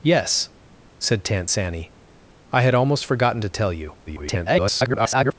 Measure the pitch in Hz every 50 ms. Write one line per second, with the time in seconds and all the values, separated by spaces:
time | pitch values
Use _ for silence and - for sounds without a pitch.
0 | - 151 170 135 90 - - - - - - - - - - - - - - -
1 | - - 117 104 - - 107 95 90 - - 113 95 87 85 82 85 - - -
2 | - - - - - - - - - - - 127 123 127 123 123 131 139 147 139
3 | - - 135 120 123 120 113 117 107 101 - - 110 95 87 80 78 78 - -
4 | - 82 76 78 73 76 - 92 85 - 165 - - 104 - - - 120 131 -
5 | 117 - - 131 135 - -